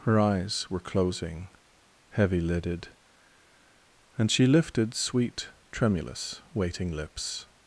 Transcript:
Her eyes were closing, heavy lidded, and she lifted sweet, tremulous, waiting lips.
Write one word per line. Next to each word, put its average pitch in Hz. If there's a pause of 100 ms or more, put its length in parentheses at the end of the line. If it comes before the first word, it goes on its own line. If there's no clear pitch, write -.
Her 110
eyes 101
were 92
closing, 90 (600)
heavy 95
lidded, 85 (1300)
and 110
she 127
lifted 127
sweet, - (220)
tremulous, 85 (120)
waiting 90
lips. - (180)